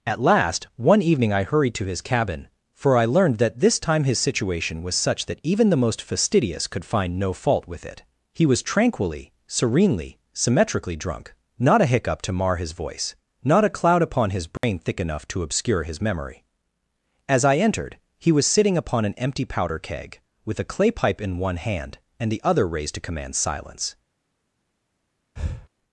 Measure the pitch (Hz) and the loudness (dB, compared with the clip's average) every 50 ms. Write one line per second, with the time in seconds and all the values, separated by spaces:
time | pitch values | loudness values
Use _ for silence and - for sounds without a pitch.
0 | _ 123 107 98 123 160 208 185 107 85 85 - - - _ - 113 147 202 220 | _ -4 -4 0 2 4 4 4 2 0 -2 -6 -10 -12 _ 0 4 4 4 6
1 | 175 165 165 131 120 107 101 98 95 - 147 156 143 123 110 - 101 95 90 - | 6 2 2 2 2 2 2 0 0 2 2 2 2 2 -2 -4 -6 -6 -6 -8
2 | - - 127 120 117 95 82 71 67 _ _ _ _ _ _ _ - 143 131 120 | -4 -2 -2 -2 -2 -2 -6 -10 -12 _ _ _ _ _ _ _ 2 4 4 4
3 | 117 113 127 180 196 156 120 104 120 110 - 120 156 226 - - - - 156 156 | 4 4 4 4 4 4 4 2 0 0 2 2 2 2 2 2 -2 -2 0 0
4 | 143 135 117 - - 139 - - 113 92 87 85 82 - 82 80 85 90 87 - | 2 0 0 0 -2 -2 -2 -2 -2 -2 -2 -4 -4 -6 -6 -6 -6 -4 -4 -2
5 | - 135 113 - - - - _ - 147 202 202 240 208 175 135 120 113 107 - | -2 -2 -2 -4 -6 -8 -10 _ -4 -2 2 4 4 4 4 4 2 0 0 -4
6 | - - 98 - - - - 202 131 90 78 - - - - 95 - - - 107 | -6 -6 -4 -4 -2 2 2 2 2 2 -4 -6 -8 -8 -8 -10 -6 -2 -2 -2
7 | 95 90 87 92 98 95 90 - - 147 127 90 - - 87 - - - - - | -2 -2 -4 -2 -2 -4 -4 -2 0 0 0 0 -2 -8 -16 -14 -14 -16 -16 -18
8 | _ _ _ _ _ _ _ - 165 143 123 - - - - 202 233 247 - - | _ _ _ _ _ _ _ 0 2 4 4 2 0 -2 0 2 2 2 2 0
9 | 104 85 76 73 65 _ _ _ _ _ - - 135 117 113 160 208 196 127 85 | -4 -4 -4 -8 -14 _ _ _ _ _ -4 0 0 2 4 4 4 4 2 0
10 | 69 67 - _ _ _ _ - - 120 117 160 220 - - 101 - - 85 78 | -4 -10 -14 _ _ _ _ -4 0 2 4 2 2 2 0 -6 -4 -6 -8 -6
11 | - 92 71 55 - - - _ _ _ _ - 120 139 202 233 190 123 127 113 | -6 -6 -6 -8 -12 -20 -20 _ _ _ _ 0 4 4 6 6 4 4 2 2
12 | - 90 80 - - - 92 90 95 92 90 85 90 80 80 - 80 69 - - | 2 0 -4 -4 -4 -4 -2 0 0 0 0 -2 -4 -8 -6 -8 -8 -8 -8 -8
13 | - - - _ _ _ _ _ - 131 156 208 214 196 - - - 170 175 175 | -10 -10 -10 _ _ _ _ _ 0 2 4 4 4 2 -2 0 2 4 4 4
14 | 165 - - 135 113 98 95 95 85 - - - - 120 98 85 _ - 95 - | 2 0 0 0 0 0 -2 -4 -6 -8 -8 -4 -4 -2 -2 -2 _ -6 -4 -4
15 | 90 80 76 73 - - - 92 85 76 - - - 123 107 87 76 80 80 78 | -4 -4 -4 -6 -8 -8 -6 -6 -4 -4 -4 -4 -2 0 0 0 -2 -4 -6 -4
16 | 101 110 95 80 69 65 - - _ _ _ _ _ _ _ _ _ _ _ _ | -2 -2 -2 -4 -6 -10 -12 -18 _ _ _ _ _ _ _ _ _ _ _ _
17 | _ _ _ _ _ - 139 127 127 139 135 151 208 226 - - 71 - - _ | _ _ _ _ _ 0 2 4 4 4 4 4 2 2 0 -2 -6 -8 -12 _
18 | _ _ _ _ - 165 160 147 131 - - 214 208 208 185 160 - - - 117 | _ _ _ _ 2 4 4 4 4 4 2 4 4 4 2 0 -2 0 -2 0
19 | 110 101 - - 120 139 - - 131 - - - 92 85 82 76 - - 78 67 | 0 0 -2 -2 -4 -4 -2 -4 -6 -4 -2 -2 -2 -2 -2 -6 -6 -8 -10 -10
20 | 69 - - _ _ _ _ _ _ 110 107 - 101 - - - 190 233 226 - | -10 -14 -18 _ _ _ _ _ _ -6 -6 -6 -6 -8 0 2 2 2 2 2
21 | - 110 95 - 107 95 92 87 95 95 87 85 - 117 101 82 69 - - _ | 0 0 0 -2 -4 -6 -4 -2 -2 -2 -4 -4 -4 -4 -4 -4 -6 -10 -14 _
22 | _ _ _ _ 120 107 113 110 - 165 185 151 104 85 80 78 76 73 - 82 | _ _ _ _ -2 -2 -2 -2 0 0 2 2 2 0 -2 -4 -6 -6 -8 -8
23 | - - 85 76 69 67 65 - - 90 76 71 - - - - - - - _ | -8 -8 -8 -8 -8 -6 -6 -4 -4 -4 -4 -6 -10 -14 -12 -10 -10 -10 -10 _
24 | _ _ _ _ _ _ _ _ _ _ _ _ _ _ _ _ _ _ _ _ | _ _ _ _ _ _ _ _ _ _ _ _ _ _ _ _ _ _ _ _
25 | _ _ _ _ _ _ _ - - - - - - _ _ _ _ _ | _ _ _ _ _ _ _ -6 -6 -6 -6 -8 -14 _ _ _ _ _